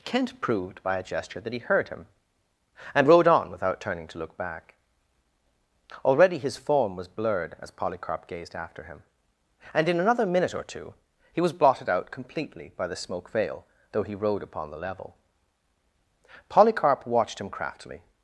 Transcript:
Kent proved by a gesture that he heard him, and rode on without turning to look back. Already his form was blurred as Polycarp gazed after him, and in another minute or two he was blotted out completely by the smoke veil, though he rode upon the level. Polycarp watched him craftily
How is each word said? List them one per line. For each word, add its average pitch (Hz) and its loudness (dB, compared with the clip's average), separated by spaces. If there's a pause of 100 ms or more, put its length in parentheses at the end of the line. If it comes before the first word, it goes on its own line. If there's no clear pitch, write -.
Kent - -2
proved 98 -4
by 95 -2
a 92 -6
gesture - -8
that 113 -8
he 123 -8
heard 180 0
him, - -12 (880)
and 139 6
rode 170 10
on 110 4
without 92 -2
turning 85 -6
to - -14
look 80 -10
back. 85 -8 (1300)
Already 160 6
his 131 -4
form 123 0
was 90 -10
blurred 101 -2
as - -16
Polycarp 90 -6
gazed 85 -12
after 82 -12
him, 80 -16 (680)
and 160 2
in 170 0
another 226 2
minute 175 0
or 90 -6
two - -14 (400)
he 160 -2
was 170 0
blotted 135 4
out 92 -2
completely 123 -10
by 92 -2
the 85 -6
smoke - -10
veil, 82 -4 (260)
though 107 -2
he 101 -6
rode 101 -2
upon 76 -10
the 76 -14
level. 92 -10 (1300)
Polycarp 190 4
watched 117 0
him 98 -6
craftily - -10 (220)